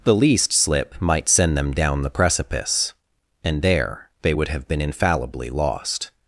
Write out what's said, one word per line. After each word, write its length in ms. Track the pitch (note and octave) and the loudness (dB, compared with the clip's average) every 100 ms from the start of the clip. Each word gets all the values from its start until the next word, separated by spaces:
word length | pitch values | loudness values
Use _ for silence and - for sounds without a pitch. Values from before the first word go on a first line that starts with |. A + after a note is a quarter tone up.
The 120 | - | 4
least 360 | G#2 D3 A2+ - | 4 4 4 2
slip 440 | - - D2 - - | 0 2 0 -2 -2
might 300 | E2 D#2+ - | 0 0 2
send 260 | - E2+ | 2 4
them 180 | C#2+ C#2+ | 2 0
down 280 | C#2 D2+ C#2+ | 0 0 0
the 80 | C#2 | -4
precipice, 840 | - F2+ - - - - - - - _ _ _ _ | 0 0 0 -4 -6 -4 -4 -4 -8 _ _ _ _
and 180 | - D2+ | -4 0
there 480 | F#2 E2+ A1 - - _ | 2 2 -2 -8 -18 _
they 100 | E2 | -2
would 160 | D2+ D2+ | 0 -2
have 200 | D#2 - | -4 -4
been 140 | D2+ | -2
infallibly 680 | D2 - F#2+ D#2 B1+ C2 A#1+ | -2 0 0 0 -4 -8 -6
lost. 600 | C#2 D2 G1+ - - - _ | -2 -2 -2 -6 -8 -10 _